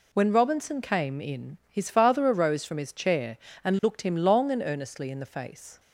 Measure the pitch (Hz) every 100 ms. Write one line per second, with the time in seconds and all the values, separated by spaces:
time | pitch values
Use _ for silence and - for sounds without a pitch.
0 | _ 202 208 220 247 311 - 285 - 196
1 | 139 139 147 131 123 - _ - - 226
2 | 233 254 269 202 160 151 - 151 139 -
3 | 190 165 117 113 - - 190 196 220 214
4 | 190 170 175 226 277 254 - 143 135 -
5 | 135 135 131 143 123 - - - _